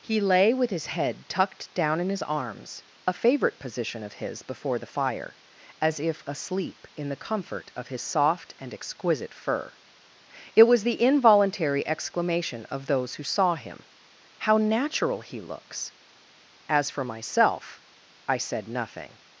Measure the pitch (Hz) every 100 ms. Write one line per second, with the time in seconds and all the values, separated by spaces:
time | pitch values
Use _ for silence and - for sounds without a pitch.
0 | - 220 202 185 208 254 247 175 - -
1 | 139 110 - - 196 - - - 156 160
2 | 185 196 - 151 123 101 117 - - -
3 | - - 233 277 185 - 131 123 113 113
4 | 104 - 101 104 - 127 143 120 110 -
5 | 135 104 - - - - - - 160 156
6 | 160 151 - 143 - 190 147 - - -
7 | 143 135 - 214 - 95 - - 120 127
8 | - 156 147 175 - - 131 113 - -
9 | 180 143 98 - - 110 - - - -
10 | _ - - - - - 226 240 214 220
11 | 240 285 233 208 196 190 151 139 - 156
12 | - 175 175 170 165 117 107 135 139 135
13 | 123 - 143 - 185 160 113 - - -
14 | - - - - - 220 214 220 294 -
15 | 147 107 - 117 82 80 - - - -
16 | - - - - - - - 151 139 -
17 | 127 113 - - 196 92 - - - -
18 | - - - 127 - 117 104 123 113 -
19 | 73 - - _